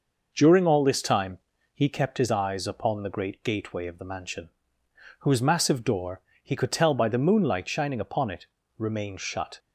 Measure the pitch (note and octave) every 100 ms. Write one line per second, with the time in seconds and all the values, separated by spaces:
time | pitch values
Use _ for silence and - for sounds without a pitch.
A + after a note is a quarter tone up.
0 | _ _ _ - D3 F#3 F3 D3 C#3 B2+
1 | - A2 F#2+ F#2 _ _ _ _ C#3+ -
2 | C3+ - B2+ G#2+ G2 G2 F#2 - A2+ G#2
3 | G2+ G#2 G2 - - G#2 - F#2 F2 F2
4 | F#2+ F#2 F2+ - E2 _ _ _ _ _
5 | - - D3 B2+ C3 E3+ - C#3+ A#2 G2
6 | F2+ F#2 _ _ _ C3+ B2 - D#3+ B2+
7 | A2+ A#2+ D3+ G#3+ D#3 F#2 - - C#3+ B2+
8 | G2 - B2 F2 - _ _ - A2 G#2+
9 | G2+ F#2+ - - D#2+ - _